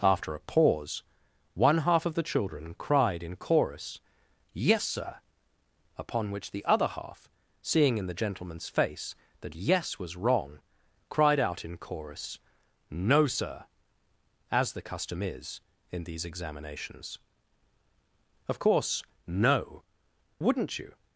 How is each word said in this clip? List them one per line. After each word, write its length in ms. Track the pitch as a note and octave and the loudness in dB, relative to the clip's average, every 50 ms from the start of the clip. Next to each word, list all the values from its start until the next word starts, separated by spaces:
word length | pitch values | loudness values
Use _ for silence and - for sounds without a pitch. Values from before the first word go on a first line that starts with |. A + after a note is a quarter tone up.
After 320 | - F#2+ F#2+ - - - D#2 | 6 6 4 4 0 -6 -6
a 60 | C#2 | -8
pause, 640 | _ - - D#3+ E3 C3 F2 D2+ D2 D2 - - _ _ _ _ _ _ _ _ _ _ _ | _ 0 4 6 6 6 4 2 -4 -8 -10 -10 _ _ _ _ _ _ _ _ _ _ _
one 260 | F2+ G#2+ C#3 D#3 E3 | 4 4 4 4 4
half 260 | C#3 F3 E3+ D#3+ - | 2 4 2 4 2
of 100 | - D#3 | 0 -2
the 80 | E3 D#3+ | -2 -4
children 500 | - - C3+ G2+ F#2+ D#2 D2 D#2 D#2+ E2+ | 0 0 0 0 0 -6 -8 -10 -10 -10
cried 480 | _ - - D3 C#3 B2 G#2 F2 E2+ | _ 0 2 4 4 6 4 2 -2
in 140 | E2 E2+ F#2 | -4 -6 -8
chorus, 640 | - - - E3+ D#3 A#2+ C#2+ C#2+ D2+ - - - - _ _ _ _ _ _ _ _ _ _ _ | -10 -2 2 4 4 4 2 -2 -10 -12 -12 -12 -14 _ _ _ _ _ _ _ _ _ _ _
'Yes, 300 | E2+ A2+ D#3 - - - | 0 2 2 2 2 0
sir!' 360 | - - - E2 - - - _ _ _ _ _ _ _ _ _ _ _ _ _ _ _ | -4 -6 -6 -6 -8 -10 -12 _ _ _ _ _ _ _ _ _ _ _ _ _ _ _
Upon 340 | - - - - A#2 G#2+ G2+ | -12 -10 -4 -2 -2 -2 -2
which 200 | G2+ G2+ - - | -4 -6 -6 -6
the 140 | - G2+ - | -8 -4 4
other 220 | - G3+ A3 E3+ | 4 4 4 4
half, 420 | - - - - - - - - _ _ _ _ _ _ _ | -2 -2 -6 -10 -10 -14 -16 -20 _ _ _ _ _ _ _
seeing 380 | - - - D#3+ D3+ C3+ A#2+ G#2+ | -6 2 4 4 6 6 4 2
in 80 | F#2+ | 0
the 80 | F2+ F2 | -2 -2
gentleman's 540 | - A2 G#2 F#2+ - - F2 E2 E2+ - - | -2 -2 -2 -2 -4 -8 -8 -8 -8 -10 -2
face 460 | - - C3+ D#2+ D2+ - - - - _ _ _ _ _ | 0 0 0 0 -2 -10 -10 -12 -12 _ _ _ _ _
that 140 | - E2+ D2+ | -10 -10 -8
Yes 440 | D#2+ F#2 B2+ F3+ F3+ - - - - | -4 0 2 2 2 0 -4 -8 -8
was 160 | F#2 D#2+ F2 | -8 -8 -6
wrong, 460 | F2+ F#2 A#2+ B2+ A2 C#2 C#2 D2 C#2 _ _ _ _ _ _ _ _ _ _ | -2 2 2 2 2 0 -4 -14 -20 _ _ _ _ _ _ _ _ _ _
cried 300 | - - D3+ D3 D3 C#3 | 2 4 4 6 6 4
out 240 | B2 F#2 F2 - - | 2 0 0 -4 -8
in 140 | E2 F2 | -10 -10
chorus, 640 | - - - F#2 D#2+ D2+ D2 D2+ - - - - - _ _ _ _ _ _ _ _ _ _ | -10 -8 -8 -8 -8 -8 -10 -10 -12 -12 -12 -12 -14 _ _ _ _ _ _ _ _ _ _
'No, 380 | D2+ E2+ F2+ A2 C#3 D3+ D3+ | -4 0 4 6 6 6 6
sir!', 380 | C3 - - G2 D2+ C2 C2+ - _ _ _ _ _ _ _ _ _ _ _ _ _ _ _ _ _ | 4 2 -2 -4 -4 -6 -12 -14 _ _ _ _ _ _ _ _ _ _ _ _ _ _ _ _ _
as 240 | B2 B2 C3 - - | 0 0 0 0 -4
the 80 | F#2+ | -10
custom 400 | - - F#2 E2+ - - F2 F2 | -8 -8 -8 -8 -6 -6 -4 -4
is, 400 | G2+ F#2 C#2+ B1+ - - - - _ _ _ _ _ _ | -4 -4 -4 -8 -10 -12 -14 -14 _ _ _ _ _ _
in 140 | - F2 E2+ | -8 -6 -6
these 200 | F2 E2 D#2+ E2+ | -6 -8 -8 -8
examinations. 960 | F2 D#2+ F2 F2 D#2 D2+ D2 D2+ D2+ D2 D2 - - - C2 C2 - - - _ _ _ _ _ _ _ _ _ _ _ _ _ _ _ _ _ _ _ _ _ _ _ _ _ | -8 -6 -6 -8 -6 -8 -8 -8 -10 -8 -8 -10 -12 -12 -14 -14 -14 -14 -14 _ _ _ _ _ _ _ _ _ _ _ _ _ _ _ _ _ _ _ _ _ _ _ _ _
'Of 120 | - A#2 - | -6 -6 2
course, 440 | - G#3+ G3+ D#3 - - - - - _ _ _ _ | 2 4 4 4 2 0 -4 -6 -6 _ _ _ _
No. 560 | - E2+ F#2+ G#2+ B2+ C#3+ A2+ - - D2+ - _ _ _ _ _ _ _ _ _ _ _ | -4 0 4 4 4 4 2 0 -6 -14 -20 _ _ _ _ _ _ _ _ _ _ _
Wouldn't 400 | _ D#3+ A3 B3+ C4 G3 - - | _ 0 0 2 2 -2 -4 -4
you? 160 | - - - - _ _ _ _ | -10 -10 -12 -16 _ _ _ _